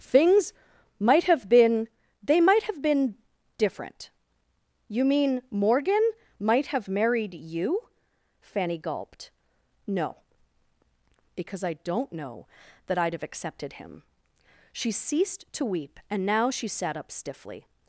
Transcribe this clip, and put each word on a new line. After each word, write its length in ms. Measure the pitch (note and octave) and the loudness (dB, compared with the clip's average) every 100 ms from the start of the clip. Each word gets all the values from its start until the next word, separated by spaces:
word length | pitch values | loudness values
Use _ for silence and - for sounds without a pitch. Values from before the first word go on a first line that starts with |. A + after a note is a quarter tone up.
"Things 500 | - C4 E4 G4+ - _ _ _ _ _ | 6 6 6 4 2 _ _ _ _ _
might 260 | G#3+ D#4 | 2 2
have 220 | E4+ D#4+ F#3+ | 4 0 6
been, 400 | A#3+ A#3 A3+ A3+ _ _ _ | 6 6 2 -4 _ _ _
they 180 | G#3 E4+ | 0 4
might 220 | E4+ G#4+ | 6 4
have 180 | G#4+ E4+ | 0 -2
been 360 | D4+ C#4+ C4+ G3 _ _ _ - | 0 2 0 -4 _ _ _ -2
different." 500 | G3+ - G2 _ - _ _ _ _ _ _ _ _ | -2 -2 -14 _ -20 _ _ _ _ _ _ _ _
"You 180 | A3 | 0
mean 380 | C4+ C#4+ C#4 B3+ _ | 2 4 2 0 _
Morgan 500 | G3+ G3+ B3+ C#4+ G#4 A4+ - _ _ | 0 2 2 2 2 2 -2 _ _
might 280 | G#3+ B3 D4 | 0 0 0
have 200 | C4+ G3 | -4 -2
married 480 | F#3+ A3+ A#3+ G#3+ | 0 0 0 -4
you?" 520 | F3 D#3+ E3 F#3+ G4 - _ _ _ _ _ | -10 -8 -4 -2 -2 -6 _ _ _ _ _
Fanny 400 | _ G#3 F3 E3+ | _ -4 -2 -4
gulped. 500 | E3 B2+ G2 - - _ _ _ _ _ | -6 -8 -10 -18 -20 _ _ _ _ _
"No. 320 | - F#3+ D3 - _ _ _ _ _ _ _ _ _ _ _ | -6 -4 -4 -8 _ _ _ _ _ _ _ _ _ _ _
Because 280 | - E3+ F#3 | -12 -10 -6
I 100 | F3+ | -6
don't 380 | D#3 - F#3 C4+ | -6 -4 -4 -4
know 360 | E3 C#3 G#2+ - - - _ - | -8 -10 -14 -18 -20 -20 _ -6
that 100 | F3 | -2
I'd 160 | E3+ | -2
have 160 | E3 D3+ | -4 -10
accepted 440 | - E3 - C#3+ | -10 -12 -10 -12
him." 280 | - E2 - _ _ _ _ _ _ _ | -12 -18 -18 _ _ _ _ _ _ _
She 180 | - A#3 | -6 -4
ceased 540 | G#3 - D4 G4+ - - | -4 -4 -2 -2 -4 -14
to 120 | - | -6
weep, 340 | B3 F3+ C#3+ - _ | -4 -4 -6 -18 _
and 160 | G3+ | -4
now 240 | F#3+ G#3+ B3 | 0 0 0
she 200 | B3+ A3 | -2 -8
sat 280 | - E3+ D3+ | -6 -6 -6
up 160 | - | -12
stiffly. 540 | - - C3+ G3 F#3+ _ _ | -12 -12 -12 -14 -16 _ _